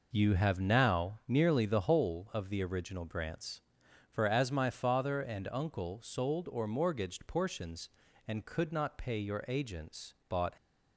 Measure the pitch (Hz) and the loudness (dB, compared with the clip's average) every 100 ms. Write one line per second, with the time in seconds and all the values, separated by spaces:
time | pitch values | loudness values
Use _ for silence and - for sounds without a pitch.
0 | _ 107 104 95 101 92 95 120 123 87 | _ 4 6 6 4 2 4 4 6 4
1 | 90 107 - 131 170 139 107 107 98 165 | 0 -6 0 4 4 4 4 2 4 4
2 | 101 85 101 110 95 101 92 92 85 92 | 4 -2 -6 -6 -2 -2 0 -2 -2 -6
3 | 82 87 80 - - - _ _ _ - | -4 -4 -4 -6 -12 -12 _ _ _ -20
4 | _ - 104 113 127 139 127 - 123 127 | _ 0 4 4 2 2 0 0 2 2
5 | 135 143 135 101 98 123 160 - 87 104 | 0 -2 -4 -6 -4 -4 -4 -4 -4 -6
6 | - - 131 160 175 123 107 117 175 139 | -8 -2 0 -2 -2 -4 -2 0 0 0
7 | 92 - - 165 185 - 85 82 - _ | -4 -6 -6 -2 -2 -4 -8 -8 -12 _
8 | _ _ - 110 - - 165 160 147 - | _ _ -6 -6 -4 -4 -2 -2 -4 -4
9 | - 110 101 101 - 135 131 85 78 - | -4 -4 -2 -4 -2 -4 -4 -8 -10 -14
10 | - _ _ 92 87 - _ _ _ | -16 _ _ -2 -2 -4 _ _ _